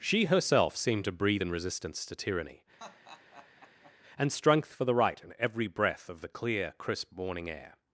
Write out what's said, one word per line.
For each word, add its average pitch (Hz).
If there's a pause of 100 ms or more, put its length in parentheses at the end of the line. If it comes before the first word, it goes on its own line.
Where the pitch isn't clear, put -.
She 214
herself 147
seemed 107
to 101
breathe 98
in 87
resistance 85
to -
tyranny, 85 (1500)
and 143
strength 151
for -
the 123
right 110
in 87
every 113
breath 98
of 85
the 82
clear, 107
crisp -
morning 87
air. 76 (160)